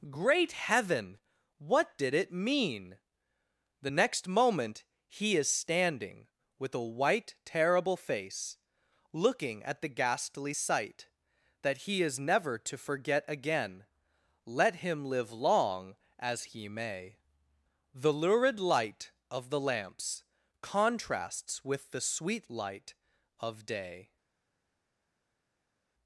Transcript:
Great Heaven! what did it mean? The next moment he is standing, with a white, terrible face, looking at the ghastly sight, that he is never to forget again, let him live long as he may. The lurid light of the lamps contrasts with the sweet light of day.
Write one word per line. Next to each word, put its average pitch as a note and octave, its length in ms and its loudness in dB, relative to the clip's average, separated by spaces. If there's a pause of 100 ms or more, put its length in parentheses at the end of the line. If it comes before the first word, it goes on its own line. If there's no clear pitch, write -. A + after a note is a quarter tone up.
Great C4 440 2
Heaven! D#3+ 640 0 (380)
what A#3+ 420 0
did C3 160 2
it F#3 160 2
mean? F3 680 -2 (800)
The C3+ 100 -4
next F3 380 0
moment F#3 580 2 (220)
he G#3 300 0
is C#3 120 2
standing, A#2 800 -2 (320)
with C3 160 -6
a B2 80 0
white, C#3 640 0
terrible F3 520 2
face, - 600 -6 (520)
looking D#3 520 0
at C#3+ 180 -6
the D#3 80 -4
ghastly C3 640 -2
sight, - 600 -2 (520)
that C#3 260 0
he F#3+ 140 2
is C#3 160 0
never D3 400 2
to - 180 -8
forget C#3+ 520 0
again, C3 560 -2 (600)
let E3+ 320 2
him D#3+ 280 -4
live B2 260 0
long A2+ 640 0 (240)
as A#2+ 320 -4
he A2 160 -10
may. G2+ 520 -8 (720)
The C#3+ 200 2
lurid G#3+ 460 4
light C3+ 540 2 (180)
of B2 180 -6
the C#3+ 120 0
lamps A2 640 -4 (360)
contrasts G3+ 1000 -2
with C3+ 300 -4
the B2+ 80 -6
sweet G3+ 500 -4
light G2+ 440 -6 (440)
of A2 260 -6
day. F#2+ 460 -6 (2000)